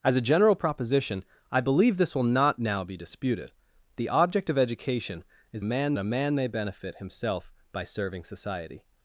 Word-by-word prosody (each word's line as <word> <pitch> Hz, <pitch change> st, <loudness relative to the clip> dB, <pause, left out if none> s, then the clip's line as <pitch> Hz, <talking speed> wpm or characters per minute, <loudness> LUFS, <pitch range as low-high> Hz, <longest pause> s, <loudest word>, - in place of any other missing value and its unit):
As 130 Hz, -, +4 dB
a 130 Hz, -, +4 dB
general 175 Hz, -, +6 dB
proposition, 135 Hz, -, -1 dB, 0.3 s
I 130 Hz, -, +3 dB
believe 185 Hz, -, +4 dB
this 180 Hz, -5 st, +1 dB
will 130 Hz, -, +1 dB
not 130 Hz, +5 st, +4 dB
now 105 Hz, -5 st, -1 dB
be 95 Hz, 0 st, -10 dB
disputed: 100 Hz, +9 st, -4 dB, 0.5 s
the 115 Hz, -, -3 dB
object 180 Hz, +2 st, +3 dB
of 155 Hz, -, 0 dB
education 120 Hz, -7 st, -1 dB, 0.3 s
is 110 Hz, -, -7 dB
man 135 Hz, +7 st, 0 dB
a 95 Hz, -, -3 dB
man 135 Hz, +7 st, 0 dB
may 135 Hz, -3 st, +1 dB
benefit 105 Hz, -4 st, -6 dB
himself 95 Hz, -2 st, -5 dB, 0.2 s
by -, -, -5 dB
serving 95 Hz, -4 st, -5 dB
society. 95 Hz, -3 st, -8 dB
125 Hz, 170 wpm, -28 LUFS, 100-145 Hz, 0.5 s, general